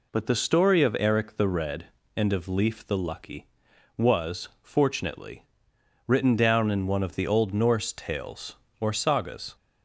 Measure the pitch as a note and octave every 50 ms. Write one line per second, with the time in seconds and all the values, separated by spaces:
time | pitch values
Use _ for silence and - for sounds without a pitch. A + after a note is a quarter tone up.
0 | _ _ - A2+ G#2 - B2 - - - - E3+ F#3 G3 F#3+ F3 D3 A#2 G#2 -
1 | A2 G#2+ G#2+ G#2+ G#2+ - - - G#2 G2 F2+ E2+ D#2+ D2 C#2+ E2 - - _ _
2 | _ _ _ A2+ G#2+ G2+ G2+ F2+ E2+ F#2+ F#2 F#2+ G#2 A2 A2 - - - G#2 F#2+
3 | F2+ D#2+ D#2 - - - C#2+ D2 _ _ _ _ _ _ _ _ _ _ _ -
4 | A2+ A#2+ A2+ F2 E2 E2 F2+ - - - _ _ _ - - D3+ C#3+ C3+ C#3 -
5 | F#2+ E2 - - - - C#2 - _ _ _ _ _ _ _ _ _ _ _ _
6 | _ - B2 C3+ C3 C3 A#2+ G#2+ A#2 A2+ A2+ A#2 A2 G#2+ G#2 G2 F#2+ F#2+ G2 G2
7 | G2 F2 - - F#2 C#2 G#2 A2+ A2+ F#2+ G2 G#2 A2+ A#2+ A#2 A2 - - - -
8 | - - D#2 C#2+ A1+ G1+ - - - - - _ _ _ _ _ A2 G#2+ G#2 -
9 | - D#3 D3 B2+ F2 D2 A1 G#1 - - - _ _ _ _ _